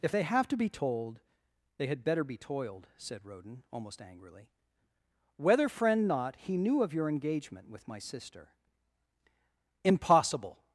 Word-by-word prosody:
"If - - -2
they 205 -1 +1
have 255 +6 +2
to 280 - -1
be 230 -2 0
told, 115 - -5 0.6
they - - -3
had 140 -3 -5
better 160 0 +1
be 130 -5 -11
toiled," 115 -8 -8
said - - -11
Roden, 100 +5 -17
almost 110 -5 -12
angrily. 90 +3 -21 0.9
"Whether 225 - +4
friend 220 -2 +2
not, 130 -7 -2
he 190 -1 -5
knew 240 +8 +2
of 190 -8 -4
your 160 -1 -1
engagement 150 -10 -5
with 105 - -18
my 110 -2 -12
sister." 100 +1 -13 1.3
"Impossible!" 175 -4 +4
145 Hz, 150 wpm, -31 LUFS, -, 1.3 s, Whether